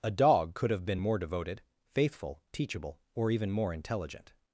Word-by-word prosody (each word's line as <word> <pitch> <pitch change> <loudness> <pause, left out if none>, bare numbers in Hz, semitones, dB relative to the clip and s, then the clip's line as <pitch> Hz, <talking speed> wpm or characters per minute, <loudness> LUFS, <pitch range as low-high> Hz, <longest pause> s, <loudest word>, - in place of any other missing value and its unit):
A 110 - 0
dog 105 - +6
could 120 - +1
have 100 -5 0
been 95 0 -1
more 110 +3 +2
devoted, 90 -1 -5 0.3
faithful, 145 +2 0
teachable, - - -5 0.2
or 115 -1 +2
even 110 -4 0
more 105 -4 0
intelligent. 80 -1 -7
105 Hz, 170 wpm, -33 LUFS, 90-115 Hz, 0.3 s, dog